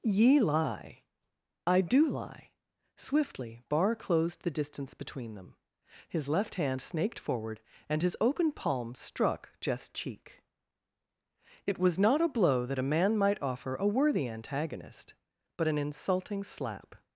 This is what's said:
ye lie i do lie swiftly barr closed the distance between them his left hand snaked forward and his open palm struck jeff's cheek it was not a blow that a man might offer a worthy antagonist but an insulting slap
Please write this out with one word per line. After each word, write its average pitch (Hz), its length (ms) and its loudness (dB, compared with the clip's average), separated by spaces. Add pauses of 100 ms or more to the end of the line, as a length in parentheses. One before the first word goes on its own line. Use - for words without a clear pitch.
ye 233 360 6
lie 151 640 0 (640)
i 185 140 6
do 262 260 4
lie 120 460 -8 (420)
swiftly 123 720 -4
barr 185 260 2
closed 165 460 0
the 170 100 -2
distance 143 420 -6
between 120 420 -10
them 92 220 -16 (500)
his 147 200 -4
left 160 280 -2
hand 131 260 0
snaked 175 380 -4
forward 113 420 -4 (280)
and 156 120 0
his 180 200 0
open 294 300 2
palm 127 440 -4
struck - 640 -4
jeff's - 300 -4
cheek - 540 -12 (1200)
it 196 100 0
was 175 220 4
not 233 220 4
a 330 60 2
blow 151 380 4
that 131 140 -2
a 127 40 0
man 170 340 2
might 202 240 2
offer 131 340 -4
a 196 100 -2
worthy 214 420 2
antagonist 120 880 -6 (440)
but 156 100 0
an 156 100 0
insulting 185 680 -2
slap - 520 -8 (200)